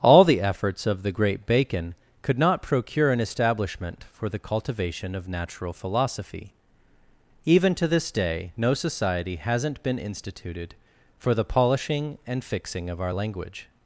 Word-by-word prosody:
All 185 Hz, +3 st, +12 dB
the 160 Hz, -6 st, +4 dB
efforts 100 Hz, 0 st, -2 dB
of 100 Hz, -3 st, -1 dB
the 100 Hz, -, -1 dB
great 100 Hz, +1 st, 0 dB
Bacon 110 Hz, -9 st, +1 dB, 0.3 s
could 135 Hz, -1 st, 0 dB
not 175 Hz, +3 st, +4 dB
procure 140 Hz, +2 st, +2 dB
an 125 Hz, -, +2 dB
establishment 110 Hz, -6 st, -1 dB
for -, -, -6 dB
the -, -, -6 dB
cultivation 100 Hz, -5 st, -4 dB
of 95 Hz, -2 st, -7 dB
natural 85 Hz, 0 st, -6 dB
philosophy: 105 Hz, +2 st, -3 dB, 0.9 s
even 180 Hz, +3 st, +6 dB
to 170 Hz, -, +1 dB
this 165 Hz, -1 st, +1 dB
day, 85 Hz, 0 st, -2 dB
no 120 Hz, +4 st, +3 dB
society 95 Hz, -, -2 dB
hasn't 120 Hz, -, -2 dB
been 125 Hz, -1 st, -1 dB
instituted 90 Hz, -4 st, -9 dB, 0.4 s
for 120 Hz, -1 st, +1 dB
the 110 Hz, -2 st, +1 dB
polishing 145 Hz, +4 st, +1 dB
and 125 Hz, 0 st, -4 dB
fixing 90 Hz, -3 st, -5 dB
of 90 Hz, +1 st, -7 dB
our 90 Hz, -1 st, -2 dB
language. 100 Hz, -1 st, -6 dB
110 Hz, 150 wpm, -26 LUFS, 90-130 Hz, 0.9 s, All